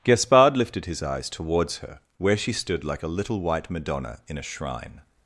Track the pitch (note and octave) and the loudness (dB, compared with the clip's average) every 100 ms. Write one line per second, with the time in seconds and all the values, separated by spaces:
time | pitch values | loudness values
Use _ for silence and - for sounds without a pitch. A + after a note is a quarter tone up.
0 | - A#2 - C3 C#3 C3+ A2+ G2 F2 D#2+ | 6 4 8 8 8 4 -2 -4 -6 -6
1 | D2 C2+ - - D#2+ E2+ E2+ - - - | -4 -4 -6 -8 0 2 0 -4 -12 -16
2 | _ _ F#2 G#2 - G#2+ - E2 D2 D2 | _ _ 0 2 0 -4 -2 -4 -2 -6
3 | D#2+ F2 G2+ G#2+ E2+ D#2+ - F2 D2+ C#2 | -4 -4 -4 -2 0 -2 -2 -6 -4 -6
4 | A#1+ A#1 - D2 - - C#2 A#1+ - C#2 | -6 -14 -12 -10 -10 -8 -8 -8 -12 -18
5 | _ _ | _ _